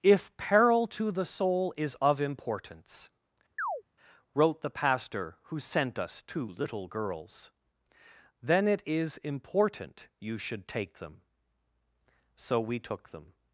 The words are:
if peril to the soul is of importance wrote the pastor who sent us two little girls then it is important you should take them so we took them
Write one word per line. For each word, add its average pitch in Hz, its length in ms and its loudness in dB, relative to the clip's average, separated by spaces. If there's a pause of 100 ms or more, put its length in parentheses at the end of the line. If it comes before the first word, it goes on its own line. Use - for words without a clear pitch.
if 196 320 6
peril 233 520 6
to 220 240 -2
the 180 140 -2
soul 185 520 0
is 147 240 -2
of 139 180 4
importance 120 920 -6 (1200)
wrote 151 260 4
the 143 100 -6
pastor 113 760 -2
who - 160 -8
sent 131 380 -2
us 90 240 -6
two 127 240 -6
little 101 440 -6
girls 90 640 -8 (880)
then 175 260 4
it 202 160 2
is 160 340 -2
important 147 920 -4 (120)
you 110 200 -6
should 107 280 -8
take 104 300 -6
them 85 240 -14 (1120)
so - 240 0
we 117 200 -2
took - 300 -10
them 78 260 -18 (180)